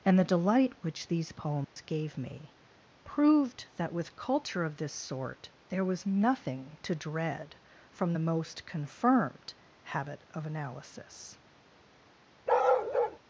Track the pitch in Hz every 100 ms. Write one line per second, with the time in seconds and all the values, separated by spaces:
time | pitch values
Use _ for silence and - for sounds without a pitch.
0 | 196 185 180 175 180 240 262 - 165 -
1 | - 170 160 - 151 147 135 - - 156
2 | 156 - 127 123 - _ _ _ _ _
3 | - - 294 302 262 - - - 170 170
4 | 160 - - 285 - 185 160 147 147 -
5 | - 131 127 123 - _ _ 185 185 180
6 | 202 196 220 262 - 131 135 156 - 165
7 | 156 156 165 135 147 - _ - - -
8 | 175 170 160 165 160 - - 165 143 -
9 | 240 254 143 - - - _ _ - 156
10 | 143 143 - 170 156 156 139 135 - -
11 | - - - - _ _ _ _ _ _
12 | _ _ _ _ - 494 494 508 480 508
13 | 453 -